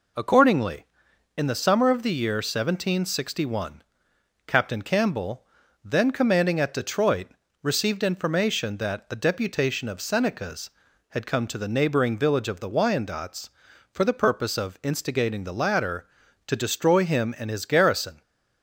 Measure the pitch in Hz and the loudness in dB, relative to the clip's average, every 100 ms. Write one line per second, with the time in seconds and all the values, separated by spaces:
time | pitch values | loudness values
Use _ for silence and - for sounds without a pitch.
0 | _ - 113 247 269 165 104 73 _ _ | _ -8 4 6 8 4 0 -6 _ _
1 | _ _ _ - 147 120 - 208 254 247 | _ _ _ -4 -2 0 2 4 4 2
2 | 233 151 113 107 - 113 123 180 190 185 | -2 0 0 -2 -2 -2 -2 -2 -2 -2
3 | 185 - 135 - 139 110 80 73 _ _ | -2 -4 -6 -4 -2 -2 -4 -10 _ _
4 | _ _ _ _ - 131 - 113 - 190 | _ _ _ _ 0 0 0 -6 -2 0
5 | 220 123 90 117 _ _ _ _ 101 151 | 0 -2 -6 -8 _ _ _ _ -2 2
6 | 254 262 247 180 175 170 139 - - - | 2 2 4 4 4 2 0 -2 -4 0
7 | 208 95 92 _ _ _ 143 - 214 202 | 2 2 -4 _ _ _ -4 0 0 0
8 | 196 180 165 165 214 - 110 101 104 101 | -2 0 0 0 0 -2 -4 -4 -4 -4
9 | _ 117 156 - 107 - 135 - 120 107 | _ -2 0 0 -4 0 0 -2 -6 -8
10 | - 214 247 - 92 - - _ _ _ | -2 0 0 -2 -10 -10 -16 _ _ _
11 | _ 120 110 131 113 110 104 120 151 143 | _ -8 -2 -4 -2 -4 -2 0 2 2
12 | 123 110 147 143 113 92 101 120 233 202 | 0 0 0 0 -2 -8 -4 0 0 0
13 | 95 80 82 - - _ _ - _ - | -4 -8 -8 -12 -16 _ _ -20 _ 0
14 | 190 - 214 120 117 - 95 - 139 156 | 0 2 2 2 -2 -2 -4 -4 -4 -4
15 | - 131 117 107 90 95 170 202 101 87 | -2 0 0 -2 -6 -2 0 0 -2 -6
16 | _ _ _ _ - - 120 - 165 180 | _ _ _ _ -6 -4 -2 0 4 4
17 | 180 139 113 - 110 110 - 151 185 101 | 4 0 0 -4 -6 -6 2 4 4 2
18 | - - _ _ _ _ | -6 -12 _ _ _ _